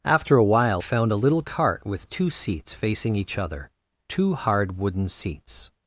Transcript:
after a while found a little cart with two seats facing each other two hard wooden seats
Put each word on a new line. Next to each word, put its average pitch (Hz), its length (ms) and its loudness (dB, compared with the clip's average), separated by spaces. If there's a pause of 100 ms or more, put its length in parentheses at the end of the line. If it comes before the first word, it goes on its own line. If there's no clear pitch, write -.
after 147 320 4
a 120 80 8
while 107 400 4
found 113 320 0
a 104 80 2
little 147 240 2
cart - 420 -2
with 98 240 -8
two 180 200 -2
seats - 440 -4
facing 107 440 -2
each 98 200 -4
other 78 320 -6 (380)
two 190 280 0
hard 101 420 0
wooden 95 320 -2
seats - 640 -6 (140)